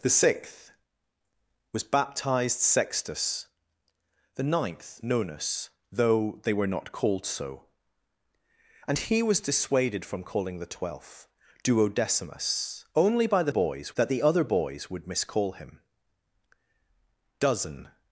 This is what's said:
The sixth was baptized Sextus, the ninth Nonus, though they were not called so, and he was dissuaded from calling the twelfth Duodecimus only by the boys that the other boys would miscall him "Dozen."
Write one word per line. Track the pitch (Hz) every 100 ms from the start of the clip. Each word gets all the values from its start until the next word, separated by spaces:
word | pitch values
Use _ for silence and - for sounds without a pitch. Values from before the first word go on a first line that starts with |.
The | 123
sixth | - 170 - - - - _ _ _ _ _ _ _ _ _ _
was | 110
baptized | - 139 131 - 139 127 123 -
Sextus, | - 127 104 - - 76 - - - _ _ _ _ _ _ _ _
the | -
ninth | 139 165 110 82 - -
Nonus, | 117 123 92 76 - - - _ _
though | 101 120 113 110 -
they | -
were | 101
not | 98 92 -
called | - 113 95
so, | - - 69 67 _ _ _ _ _ _ _ _ _ _ _ - -
and | 143
he | - 220
was | 226 202
dissuaded | - - - 135 127 101
from | - 92
calling | 87 107 92 90
the |
twelfth | 85 - 87 71 - - - _ _ -
Duodecimus | - 113 104 104 110 - 82 71 - - - - -
only | 156 196 233 226
by | 190
the | 151
boys | 107 85 69 73
that | - 117
the | 131
other | 147 170
boys | 127 98 73 71 -
would | 90 85
miscall | 87 - 107 98
him | - 71 - _ _ _ _ _ _ _ _ _ _ _ _ _ _ _ _
"Dozen." | 139 113 82 69 - _ _